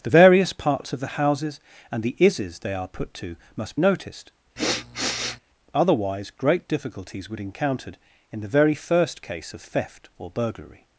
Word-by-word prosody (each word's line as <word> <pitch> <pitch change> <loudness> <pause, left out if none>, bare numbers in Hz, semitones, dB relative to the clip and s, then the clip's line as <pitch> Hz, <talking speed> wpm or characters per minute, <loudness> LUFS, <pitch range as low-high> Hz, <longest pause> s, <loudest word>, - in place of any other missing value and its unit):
The - - -4
various 185 +1 +9
parts 145 -2 -2
of 140 - -5
the 135 - -7
houses 145 0 0 0.3
and 115 -1 -5
the 120 - -2
ises 110 - +3
they 100 - -5
are 95 -1 -5
put - - -10
to 85 -2 -10 0.2
must 110 +3 -8
noticed. 185 0 0 1.4
Otherwise 100 0 +1
great 155 +6 +1
difficulties 105 - -7
would' 110 -1 -9
encountered 135 +6 -4 0.4
in 110 - -8
the 105 +4 -6
very 150 +1 +6
first 170 +3 0
case - - -10
of - - -14
theft - - -6
or 90 -1 -12
burglary. 115 -2 -7
135 Hz, 160 wpm, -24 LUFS, 100-155 Hz, 1.4 s, various